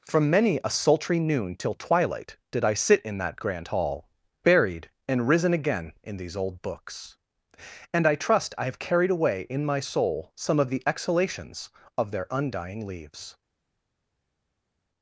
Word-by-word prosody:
From 150 Hz, -2 st, +2 dB
many 200 Hz, +3 st, +4 dB
a -, -, -2 dB
sultry 160 Hz, +3 st, +3 dB
noon 135 Hz, -, -1 dB
till -, -, -3 dB
twilight, -, -, -1 dB
did -, -, -2 dB
I 105 Hz, -, +4 dB
sit 205 Hz, -, +5 dB
in 105 Hz, -2 st, -7 dB
that 95 Hz, -, -4 dB
grand -, -, -5 dB
hall, 70 Hz, -1 st, -3 dB, 0.4 s
buried 95 Hz, -, +4 dB, 0.2 s
and 125 Hz, -2 st, +1 dB
risen 170 Hz, +3 st, +4 dB
again 140 Hz, -, -1 dB
in 105 Hz, -2 st, -10 dB
these 90 Hz, +1 st, -9 dB
old 95 Hz, -1 st, -5 dB
books. -, -, -10 dB, 0.7 s
And 170 Hz, -2 st, +4 dB
I 150 Hz, -, +5 dB
trust 215 Hz, +7 st, +1 dB
I -, -, -2 dB
have 130 Hz, -, -5 dB
carried 175 Hz, +1 st, +2 dB
away 160 Hz, -, +1 dB
in 140 Hz, +3 st, -3 dB
my 140 Hz, -1 st, 0 dB
soul -, -, -2 dB
some 165 Hz, -4 st, 0 dB
of 140 Hz, -3 st, +2 dB
the 130 Hz, -1 st, -3 dB
exhalations 175 Hz, +5 st, -2 dB, 0.3 s
of 110 Hz, -4 st, -1 dB
their 95 Hz, -3 st, -5 dB
undying 110 Hz, -6 st, -4 dB
leaves. 80 Hz, -6 st, -12 dB
140 Hz, 160 wpm, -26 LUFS, -, 0.7 s, sit